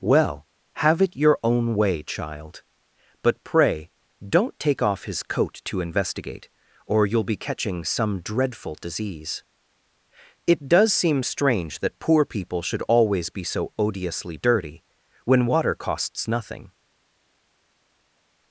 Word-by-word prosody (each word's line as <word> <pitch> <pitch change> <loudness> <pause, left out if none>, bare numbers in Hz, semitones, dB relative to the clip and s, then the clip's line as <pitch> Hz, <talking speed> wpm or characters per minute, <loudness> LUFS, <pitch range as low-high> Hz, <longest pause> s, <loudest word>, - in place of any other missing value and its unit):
"Well, 75 +1 +3 0.3
have 155 +2 +4
it 190 -2 +2
your 150 +1 +5
own 115 0 +1
way, 100 -6 +1
child; 75 +1 -9 0.6
but - - +1
pray 80 +2 +2 0.4
don't 190 - +2
take 145 -2 0
off 100 -2 0
his - - -2
coat - - -3
to - - -3
investigate, 90 +1 -3 0.4
or 105 0 +3
you'll 110 +2 +1
be 105 +1 -3
catching 90 -5 -4
some 105 +2 0
dreadful 115 -1 -3
disease. 85 -3 -5 1.0
It 165 -5 +3
does 205 +8 +6
seem 155 -8 +4
strange 115 - 0
that - - -4
poor 155 -2 +4
people 90 -7 -5
should 85 - -3
always 105 -7 +3
be 95 - -8
so - - -2
odiously 90 -5 -3
dirty, 85 -8 0 0.4
when 125 0 +5
water 160 +6 +2
costs - - -2
nothing." 115 -2 -5
105 Hz, 130 wpm, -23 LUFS, 85-130 Hz, 1.0 s, does